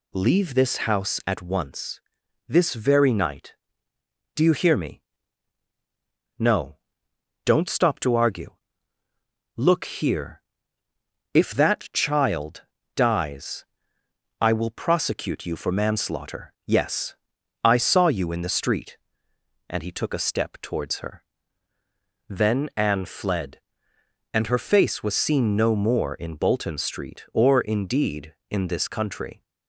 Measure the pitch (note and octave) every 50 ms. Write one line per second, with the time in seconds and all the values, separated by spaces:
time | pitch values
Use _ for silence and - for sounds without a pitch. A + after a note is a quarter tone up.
0 | _ _ - F#2+ F#2+ A2+ E3+ G3 G3 D#3 B2 B2+ C3 A#2+ - - - A#2 G#2+ G2
1 | G2 - - - - - F#2+ - F2+ F2 F#2 F#2 D#2+ C#2 - - - - - -
2 | _ _ _ _ _ _ _ _ _ - A#2+ E3 F3 - - A#2 G#2+ C3+ C#3+ C#3+
3 | C#3+ C3+ A#2 G2+ F#2 D2 C#2+ C2+ - - _ _ _ _ _ _ _ _ _ _
4 | _ _ _ _ _ _ _ - D#3 E3 D3+ - - F3 D3+ G#2 D#2+ C#2+ - _
5 | _ _ _ _ _ _ _ _ _ _ _ _ _ _ _ _ _ _ _ _
6 | _ _ _ _ _ _ _ - A2+ A#2+ A2 F2+ C#2 C2+ C#2+ _ _ _ _ _
7 | _ _ _ _ _ _ _ _ _ - A2+ C#3+ F3+ - - - F#3 D#3+ - _
8 | - B2+ A#2+ A#2 A#2 A#2 F#2 F2 - - _ _ _ _ _ _ _ _ _ _
9 | _ _ _ _ _ _ _ _ _ _ _ - A#2+ E3 F3+ F3 - - - -
10 | D#3 C#3 G2 D#2 C#2+ D2 D2+ _ _ _ _ _ _ _ _ _ _ _ _ _
11 | _ _ _ _ _ _ _ D3+ F3+ - - A2+ D3 E3+ G#3 _ - - - -
12 | - C#3+ D3 D3+ C#3 A2+ F2 D2+ D2 D#2 E2+ - _ _ _ _ _ _ _ -
13 | B2+ A#2+ A2 F#2 D#2+ D2 C#2 C#2 - - - - - _ _ _ _ _ _ _
14 | _ _ _ _ _ _ _ _ A2+ A2+ A2+ A2 A2+ A2+ _ - - - E3 E3
15 | - - A2 - - F#2+ D#2 - - E2+ E2 - - F#2+ F2+ G2+ G#2 G#2+ G#2+ -
16 | - - E2 C#2+ D2 D2 - C2 - - _ _ _ - G#2+ F#2+ D2 - - -
17 | - - - _ _ _ _ _ _ _ _ _ - A2+ A#2+ B2 - - - F#3
18 | F3+ E3+ B2 F#2+ F#2 E2 E2+ F2 E2+ F2 - - - B2+ A2 - - - - _
19 | _ _ _ _ _ _ _ _ _ _ _ _ _ _ F2+ F2 E2 F2+ - -
20 | A2+ - - E2+ - - - G2+ D#2+ - - - - - - D#2 D2 C#2+ - -
21 | - - - - _ _ _ _ _ _ _ _ _ _ _ _ _ _ _ _
22 | _ _ _ _ _ _ G#2 F2+ G#2+ G#2+ A#2+ C3+ D3 - _ - G#2+ G#2 G2+ F#2+
23 | F#2+ - - - - G2 F2+ E2+ D2 C#2 C#2 _ _ _ _ _ _ _ _ _
24 | _ _ _ _ _ _ - A2 A2+ - B2 B2 - - - G#3 F3 A2+ - -
25 | - G#2+ - - - - D3+ C#3 B2 G#2+ G2+ G#2 A2+ A#2 A2+ G#2 G2+ A2 B2 A2+
26 | D#2 C#2 C#2+ - E2 E2 D#2+ D2 F#2 F#2+ B2 B2+ - F#2 D#2 C#2 - - - -
27 | C#2+ C2 - - - _ _ A2 A#2 C3+ C3+ B2+ - - A2 G#2 G2 F#2 A#2 C#3+
28 | C#3+ F#2+ D2 D2+ C#2+ D#2+ _ _ _ _ G#2 G2+ F#2+ E2 F2 D#2+ - - - A2
29 | G#2+ G2+ - - - - - _ _ _ _ _ _